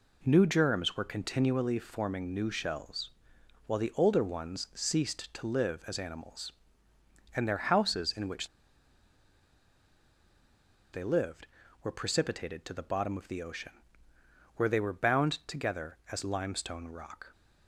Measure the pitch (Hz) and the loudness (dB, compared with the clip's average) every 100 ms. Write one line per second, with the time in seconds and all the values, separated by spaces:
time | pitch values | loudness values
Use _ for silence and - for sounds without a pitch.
0 | _ _ 131 156 190 160 151 101 87 - | _ _ 6 8 8 6 4 4 0 -4
1 | 101 107 95 - 131 131 123 117 - - | -4 -4 -2 2 2 2 0 -2 -4 -4
2 | 101 95 90 95 110 - 87 76 - - | -2 -2 -4 -2 -2 -2 -4 -4 -6 -10
3 | - _ - - - - - 107 113 - | -10 _ -20 -20 -20 -20 -4 0 0 4
4 | 185 202 98 85 82 92 - - - 160 | 4 4 0 -4 -6 -8 -10 -6 0 0
5 | 139 - - - 113 127 107 82 - 101 | 0 -6 -12 -8 -2 0 0 -2 -6 -6
6 | 90 82 87 - - - _ _ _ _ | -6 -8 -12 -12 -12 -14 _ _ _ _
7 | _ - - - 117 101 - 185 214 95 | _ -20 -8 -2 0 0 4 4 4 -2
8 | 82 - 101 90 - _ _ _ _ _ | -4 -4 -6 -6 -10 _ _ _ _ _
9 | _ _ _ _ _ _ _ _ _ _ | _ _ _ _ _ _ _ _ _ _
10 | _ _ _ _ _ _ _ _ _ 92 | _ _ _ _ _ _ _ _ _ -8
11 | 95 165 90 80 - - - - 110 - | 0 2 0 -6 -20 -20 -20 -8 -8 -6
12 | 117 - 151 - 85 82 - 92 82 98 | 0 0 0 -4 -8 -10 -8 -10 -2 0
13 | 101 98 - 90 82 80 - - _ - | 0 -2 -4 -8 -6 -10 -12 -16 _ -20
14 | - - - - - - 117 110 101 90 | -20 -20 -20 -20 -20 0 2 4 2 2
15 | 117 131 151 - - 147 117 90 80 - | 4 6 4 0 -8 -2 -2 -2 -8 -12
16 | - - 98 98 95 95 - 85 82 82 | -8 -6 -2 -2 -2 -4 -6 -8 -10 -12
17 | 78 - - _ _ _ | -14 -16 -18 _ _ _